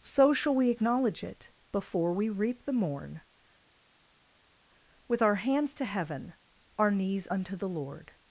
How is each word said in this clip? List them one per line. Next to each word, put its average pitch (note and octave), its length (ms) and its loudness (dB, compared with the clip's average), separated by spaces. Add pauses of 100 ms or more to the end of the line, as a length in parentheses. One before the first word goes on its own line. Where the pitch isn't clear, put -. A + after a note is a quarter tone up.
So C#4 300 6
shall C#4+ 220 0
we B3+ 140 4
acknowledge A#3+ 540 0
it, - 260 -12 (220)
before F3 400 0
we G3+ 180 0
reap G#3+ 340 -2
the C#4+ 100 -4
morn, D3 480 -2 (1900)
With A#3 160 2
our G#3 140 4
hands C4+ 380 0
to C#4 100 -4
heaven, E3+ 480 -4 (440)
our G#3 140 4
knees G3 380 0
unto F#3+ 260 -4
the F#3+ 140 -4
Lord. D3+ 440 -8 (180)